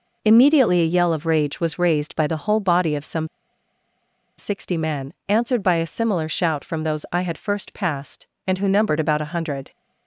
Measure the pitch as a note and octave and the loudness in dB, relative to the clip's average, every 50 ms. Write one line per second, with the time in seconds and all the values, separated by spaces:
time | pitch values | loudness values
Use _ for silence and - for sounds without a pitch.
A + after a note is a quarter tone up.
0 | _ _ _ _ _ G#3+ A3 A3+ C4 C#4+ D4+ D4 A#3+ - F3+ F3 E3 E3 E3+ F3 | _ _ _ _ _ 6 6 8 8 6 6 4 4 4 4 2 2 2 2 2
1 | F3 E3+ E3 D3+ D#3 E3 D#3+ D#3 D3+ D3 - - E3+ E3 - - F3 F3 D#3+ D3+ | 2 2 0 0 0 0 2 2 0 0 -2 -2 -4 -4 0 0 0 2 2 0
2 | - - - - D3+ D3 D#3+ D#3 - - G#3+ A3 G3 F#3+ E3+ F3+ F3+ E3 D3+ D3 | 0 -2 -2 -2 0 0 -2 -4 0 0 0 2 2 2 2 2 2 0 -2 -2
3 | - - - E3 D#3+ D#3 _ _ _ _ _ _ _ _ _ _ _ _ _ _ | -6 -6 -4 -4 -4 -4 _ _ _ _ _ _ _ _ _ _ _ _ _ _
4 | _ _ _ _ _ _ _ - - - G3 - - - F3+ D#3+ D#3+ D#3+ D3+ C#3 | _ _ _ _ _ _ _ -12 -6 -6 -6 -6 -4 -4 -2 -2 0 -2 -2 -4
5 | C3+ C3+ - _ _ - G#3 A3+ A#3+ - B3+ A3+ F3+ F#3+ F3 E3 E3 E3 - - | -6 -8 -12 _ _ 0 0 0 0 0 -2 0 2 0 0 2 0 -4 -2 -2
6 | A3+ A3+ G3+ E3+ D#3 D#3+ - - F#3 E3 D#3 C#3+ - - E3 D#3 D#3 D#3 D#3 D3+ | -2 0 0 0 -2 -2 -2 -2 0 0 -2 -2 -4 -6 -6 -4 -2 -2 -2 -4
7 | - - - F3+ F3+ F3+ E3 - - - G3+ G3+ - - _ - G#3 E3+ D3 C#3 | -4 -4 -4 -2 -2 -2 -6 -6 -4 -4 -4 -4 -4 -10 _ -4 -4 -4 -4 -4
8 | C#3+ - - - - _ _ _ _ - F#3 G3 G3+ G3 G3 G3+ A3 F#3+ D3+ D3+ | -8 -10 -12 -14 -16 _ _ _ _ -4 -2 0 0 2 2 2 2 2 0 0
9 | - D#3+ D3+ D3+ D3+ D3 E3+ E3+ E3 D3+ C#3+ C3+ C#3 - _ _ _ _ _ _ | 0 0 0 0 -2 -4 -4 -4 -4 -4 -4 -6 -8 -12 _ _ _ _ _ _
10 | _ | _